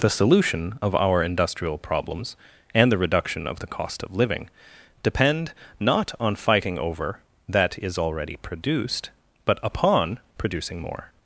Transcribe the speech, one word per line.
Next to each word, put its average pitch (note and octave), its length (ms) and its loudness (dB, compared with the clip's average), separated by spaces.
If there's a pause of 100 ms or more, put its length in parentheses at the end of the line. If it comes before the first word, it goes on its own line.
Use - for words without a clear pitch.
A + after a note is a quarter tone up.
The A2 80 4
solution G#2 720 2
of G2+ 140 0
our F#2 260 4
industrial E2+ 560 0
problems D#2+ 580 -4 (380)
and A#2+ 180 6
the G#2 60 4
reduction F2 480 0
of - 140 -6
the - 80 -8
cost - 340 -8
of - 140 -10
living A2 340 -2 (540)
depend D3 480 2 (280)
not D3+ 400 2
on G#2+ 160 2
fighting G2 440 2
over D#2+ 400 -4 (280)
that F#2 300 2
is F2+ 220 -4
already D#2 380 -4
produced, - 760 -6 (340)
but - 160 2
upon A#2 580 0 (200)
producing F2 420 -4
more. - 300 -10 (140)